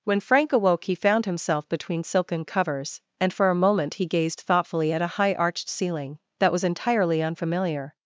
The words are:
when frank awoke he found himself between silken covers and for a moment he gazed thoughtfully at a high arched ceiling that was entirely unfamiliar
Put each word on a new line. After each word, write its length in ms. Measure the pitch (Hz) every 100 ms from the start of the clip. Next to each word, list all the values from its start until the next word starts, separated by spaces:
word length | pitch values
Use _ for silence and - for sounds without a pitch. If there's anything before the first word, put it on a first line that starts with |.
when 160 | - 202
frank 320 | - 269 302
awoke 340 | 254 196 170
he 100 | -
found 320 | 180 202 220 214
himself 420 | 175 - 151 -
between 340 | 165 - 165
silken 400 | 165 185 180 165
covers 580 | 160 190 170 139 139 - _ _
and 120 | 185
for 200 | - 190
a 100 | 180
moment 340 | 190 208 147
he 120 | - 175
gazed 340 | 170 160 -
thoughtfully 500 | - 180 175 165 156
at 100 | 156
a 200 | 170 -
high 140 | 202
arched 340 | - 170 - -
ceiling 480 | - 180 160 139 151 _ _
that 120 | 185
was 120 | 175
entirely 580 | 180 175 240 233 175 160
unfamiliar 720 | 160 165 165 175 185 147 139 _ _